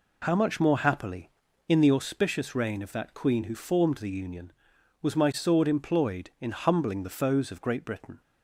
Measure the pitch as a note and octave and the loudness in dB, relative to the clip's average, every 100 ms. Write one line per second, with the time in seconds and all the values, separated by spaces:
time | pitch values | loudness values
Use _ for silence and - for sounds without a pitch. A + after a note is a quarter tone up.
0 | _ _ - F3+ A3 - D#3+ C#3+ D3 B2+ | _ _ -2 0 0 2 2 4 2 0
1 | G#2 F#2 - _ _ _ - D#3+ D3 C3+ | -6 -10 -14 _ _ _ 2 6 6 4
2 | - - G3 - C#3 B2+ A2+ G2+ G2+ A2+ | 0 -2 -2 -2 -6 -4 -4 -4 -6 -8
3 | - - C#3+ A#2+ A2 A2+ - F3 E3+ C3+ | -10 -2 0 0 -2 -10 -2 2 2 0
4 | G#2+ F#2+ F#2 F2 F2 _ _ _ _ _ | -4 -6 -6 -10 -14 _ _ _ _ _
5 | D3+ D3+ D3 - - E3 D3+ D3 - E3+ | -2 2 0 0 2 2 2 0 0 0
6 | C3 F#2 - _ B2+ - - F3 B2 G2 | 0 -4 -10 _ -10 -2 0 2 0 -4
7 | F#2 - C3+ C#3 C3 F2+ B2+ A#2+ - G2 | -8 -4 0 0 -2 -6 -4 -4 -6 -12
8 | - F#2+ _ _ | -12 -20 _ _